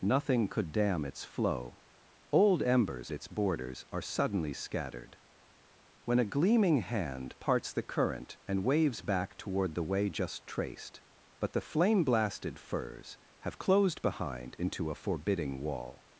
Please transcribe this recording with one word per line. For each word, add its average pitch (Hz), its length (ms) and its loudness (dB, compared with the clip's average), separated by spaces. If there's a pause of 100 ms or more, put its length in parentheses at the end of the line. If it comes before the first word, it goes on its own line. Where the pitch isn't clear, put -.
Nothing 120 460 2
could 90 240 -2
dam 95 340 2
its - 180 -8
flow. 65 600 -2 (480)
Old 180 320 4
embers 90 480 2
its 73 160 -6
borders 69 640 -2
are 90 100 -4
suddenly 98 520 -2
scattered 62 640 -8 (880)
when 120 160 4
a 120 60 4
gleaming 175 560 4
hand 76 580 -4
parts 127 320 0
the 117 120 -2
current 73 540 -2 (100)
and 98 160 0
waves 139 380 2
back 95 360 -2
toward 92 380 -2
the 87 80 0
way 98 260 2
just - 380 -4
traced, - 540 -8 (380)
but 104 140 -2
the 110 80 0
flame 190 420 2
blasted 107 560 0
firs 58 580 -6 (240)
have - 180 -6
closed 196 420 2
behind 65 560 -4
into 87 320 -2
a 76 60 -2
forbidding 78 680 -2
wall. 65 460 -6 (120)